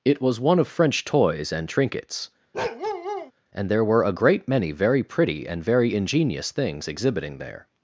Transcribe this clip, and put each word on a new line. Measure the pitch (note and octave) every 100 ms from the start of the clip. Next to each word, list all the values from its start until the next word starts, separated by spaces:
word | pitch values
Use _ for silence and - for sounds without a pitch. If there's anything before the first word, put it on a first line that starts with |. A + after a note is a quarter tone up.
It | C3 C#3+
was | B2+ A2+
one | C3+ F3+
of | C#3
French | - D#3+ -
toys | - D3 F#2+ D#2 D2
and | D#2+ D#2+
trinkets, | - C3+ - - - - _ _ - - A#3 G4+ F#4+ F4+ G4+ D4 _ _
and | - G2
there | G#2+
were | A2 A2+
a | G2+
great | F2+ A#2+ G3 -
many | C3 E2+
very | D2+ G2+ C3+
pretty | - - D#3 D2+ B1+
and | E2+
very | E2 B2 A#2+
ingenious | G#2 F#2+ C#3+ D#3 C#2+ -
things | - A#2+ D2 D#2+
exhibiting | D2+ B2+ F#2 D2 C2+
there. | C2+ G1+ - _